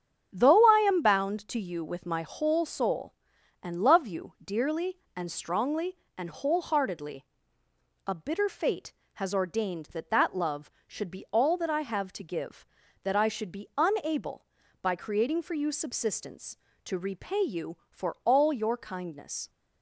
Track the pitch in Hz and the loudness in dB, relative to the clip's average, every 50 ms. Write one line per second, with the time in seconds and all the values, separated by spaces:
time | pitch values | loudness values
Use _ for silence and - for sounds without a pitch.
0 | _ _ _ _ _ _ - 180 220 269 339 427 466 453 427 427 427 403 381 359 | _ _ _ _ _ _ 0 6 8 8 10 10 10 8 8 8 4 4 2 4
1 | 254 214 202 196 196 196 208 214 - - - 233 196 175 175 170 160 165 175 175 | 4 4 4 4 0 -2 -4 -6 -8 -6 -6 -6 -4 -4 -4 -6 -4 -4 -6 -6
2 | - 175 165 165 165 - - - 302 302 311 330 339 - - - 254 208 160 - | -4 -4 -4 -4 -4 -8 -6 -2 0 2 2 2 0 -2 -2 -2 0 0 0 -2
3 | - - _ _ _ _ _ _ _ _ _ _ - 180 170 175 196 254 320 359 | -4 -12 _ _ _ _ _ _ _ _ _ _ -10 -8 -4 2 6 6 6 6
4 | 302 220 170 156 - 180 _ _ - - 196 220 254 294 311 320 349 370 370 _ | 6 0 -8 -8 -10 -10 _ _ -10 -6 -2 -2 -2 -2 -2 -2 -4 -6 -8 _
5 | _ _ _ 180 175 170 - - - - 175 196 240 285 302 320 339 370 370 _ | _ _ _ -8 -8 -6 -8 -10 -6 -2 -2 -2 0 0 -2 -2 -4 -6 -8 _
6 | _ _ _ - 175 170 - - - 277 320 359 - - 320 294 269 226 175 - | _ _ _ -10 -10 -10 -10 -4 0 0 0 0 0 0 0 0 0 0 -4 -8
7 | 147 147 143 135 _ _ _ _ _ _ _ _ _ _ _ _ _ _ _ _ | -8 -10 -10 -12 _ _ _ _ _ _ _ _ _ _ _ _ _ _ _ _
8 | _ - 190 160 _ 269 330 381 415 392 - - - - 180 - _ - _ _ | _ -6 -6 -6 _ -4 0 0 0 -2 -2 0 0 0 0 -2 _ -16 _ _
9 | _ _ _ - 190 185 196 196 185 175 - 226 220 196 180 165 156 - - 165 | _ _ _ -6 -4 -2 0 0 -2 0 -2 -2 -2 -2 -4 -6 -8 -8 -10 -10
10 | - _ 220 240 302 - - 185 175 160 147 147 151 - _ _ _ _ - - | -4 _ 2 2 2 2 0 -2 -2 -2 -2 -4 -10 -16 _ _ _ _ -8 -6
11 | 208 175 160 190 - _ - 226 254 302 349 349 339 320 302 302 294 240 226 202 | -6 -6 -6 -12 -10 _ 2 2 4 4 2 0 0 -2 -2 -4 -4 -2 -4 -4
12 | 196 190 _ - 185 156 180 160 139 - - - - _ _ _ _ _ _ _ | -4 -4 _ -14 -10 -6 -4 -4 -4 -6 -10 -18 -20 _ _ _ _ _ _ _
13 | _ 190 190 208 214 220 - - 214 180 160 196 220 _ _ - 311 381 427 427 | _ 0 2 2 2 2 0 -4 -8 -8 -8 -12 -14 _ _ 0 2 2 2 0
14 | - 320 320 269 170 151 - - _ _ _ _ _ _ _ _ - 185 185 175 | 0 -2 -2 -2 -4 -6 -12 -12 _ _ _ _ _ _ _ _ -2 -2 -2 -2
15 | - - 208 208 226 254 320 339 320 - 339 302 294 302 294 - - 254 - - | -4 -2 0 0 2 2 0 -4 -4 -4 -4 -2 -2 -2 -4 -4 -8 -6 -6 -4
16 | - 214 185 - - - - - - - - _ _ _ _ _ _ - 190 180 | -2 -2 -4 -4 -10 -12 -14 -14 -16 -18 -18 _ _ _ _ _ _ -6 -6 -4
17 | 175 196 190 _ - - 370 415 403 277 190 165 156 160 170 _ _ _ _ - | -4 -6 -6 _ -8 -4 0 0 0 0 -2 -4 -6 -6 -10 _ _ _ _ -4
18 | - 170 - _ _ 226 254 277 294 311 302 220 214 220 240 240 - - 196 180 | -4 -4 -4 _ _ 4 4 6 4 2 0 0 -2 -2 -2 -4 -6 -10 -8 -6
19 | 180 175 147 - - - - - - - _ _ _ _ _ _ | -6 -8 -10 -12 -14 -12 -12 -12 -12 -14 _ _ _ _ _ _